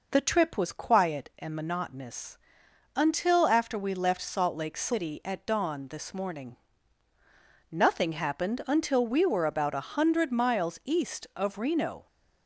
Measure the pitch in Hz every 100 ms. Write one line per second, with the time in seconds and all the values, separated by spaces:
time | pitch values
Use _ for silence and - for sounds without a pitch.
0 | _ 277 - 339 330 - 175 - - 226
1 | 170 147 - - 160 156 160 175 180 131
2 | 123 - - - _ _ _ _ _ -
3 | 311 311 349 349 302 226 233 214 196 185
4 | 180 180 - - 180 151 160 - - 233
5 | 165 147 - 190 - 220 175 143 135 156
6 | - 190 190 156 127 113 _ _ _ _
7 | _ _ _ _ _ _ _ 165 247 -
8 | 170 156 160 - 185 240 - 311 311 262
9 | 233 262 370 202 156 151 147 143 - -
10 | 320 320 311 240 247 226 170 - - 339
11 | 285 - - - 202 202 247 330 151 85
12 | _ _ _ _